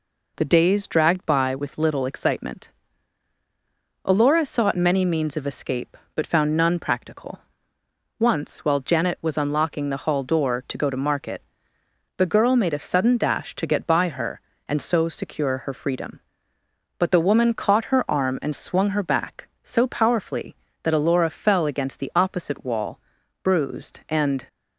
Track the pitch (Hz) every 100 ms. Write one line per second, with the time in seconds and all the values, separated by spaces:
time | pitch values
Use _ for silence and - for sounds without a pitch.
0 | _ _ _ - 143 165 175 202 - 165
1 | 156 185 - 143 131 135 143 - 156 147
2 | 131 - 147 135 - - - _ _ _
3 | _ _ _ _ _ _ _ _ _ _
4 | - 190 240 330 294 - 208 - 175 185
5 | 185 165 156 151 139 - - 123 - -
6 | _ - - 165 151 156 165 175 - 123
7 | - - - - _ _ _ _ _ _
8 | _ _ 233 165 131 - 151 143 - 165
9 | 175 - 160 156 143 147 156 - 143 139
10 | - 143 131 160 139 123 - 156 143 131
11 | 143 143 - 95 _ _ _ _ _ _
12 | _ - 180 208 240 254 185 147 - 185
13 | 220 240 139 113 - - 143 147 - 165
14 | 180 127 113 - _ _ - 147 - 170
15 | 165 - - - 143 131 - 131 143 131
16 | - - _ _ _ _ _ _ _ _
17 | 170 175 170 220 233 233 - 208 - 262
18 | - 147 131 131 151 151 - 180 202 196
19 | 175 131 - - - _ - - 247 -
20 | 226 233 - 123 - - _ _ - 156
21 | 156 175 165 - - 190 156 139 135 -
22 | 139 170 185 180 - 143 131 113 101 -
23 | _ _ _ _ 185 185 139 - - -
24 | - 156 143 135 - _ _